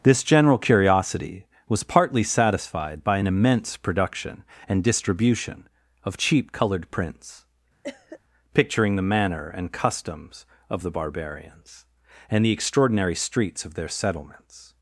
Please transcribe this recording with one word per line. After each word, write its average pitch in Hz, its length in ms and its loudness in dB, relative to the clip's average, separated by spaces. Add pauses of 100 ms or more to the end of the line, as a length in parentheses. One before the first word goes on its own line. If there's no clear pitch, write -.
This 131 200 6
general 151 340 6
curiosity 95 880 2 (240)
was 110 140 -2
partly 139 400 2
satisfied 82 800 -2
by 101 160 0
an 98 80 0
immense 107 500 2
production - 680 -4 (220)
and 95 160 0
distribution 110 880 0 (360)
of 101 120 -6
cheap - 360 0
colored 98 380 -2
prints, - 540 -8 (1080)
picturing 110 400 2
the 95 80 0
manner 92 460 0
and 87 240 -8
customs - 760 -6 (240)
of 92 140 -6
the 90 80 -4
barbarians, 78 960 -10 (420)
and 110 160 2
the 113 60 4
extraordinary 104 640 0
streets - 500 -4
of 80 100 -14
their 82 140 -6
settlements. - 760 -8 (180)